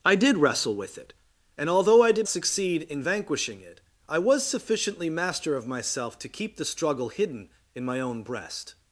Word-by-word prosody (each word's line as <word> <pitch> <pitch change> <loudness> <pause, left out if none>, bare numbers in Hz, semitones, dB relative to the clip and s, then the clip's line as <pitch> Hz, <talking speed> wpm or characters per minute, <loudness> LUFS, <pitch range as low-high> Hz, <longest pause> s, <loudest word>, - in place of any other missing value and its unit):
I 190 - +7
did 265 +7 +5
wrestle - - +3
with - - -9
it, - - -18 0.4
and 145 +3 -2
although 210 +6 +8
I 230 -1 +6
did 220 -1 0
succeed 175 -1 0
in 145 -4 -7
vanquishing 145 - -2
it, 85 - -22 0.3
I 160 - 0
was 265 - +4
sufficiently 220 -9 -1
master 165 -3 -2
of 125 -2 -7
myself 125 -1 -4
to - - -10
keep 215 +2 -8
the 155 - -5
struggle 140 -6 -2
hidden 120 - -4 0.3
in 125 0 -7
my 125 +1 -3
own 120 -3 -5
breast. 120 -2 -9
165 Hz, 190 wpm, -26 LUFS, 130-210 Hz, 0.4 s, although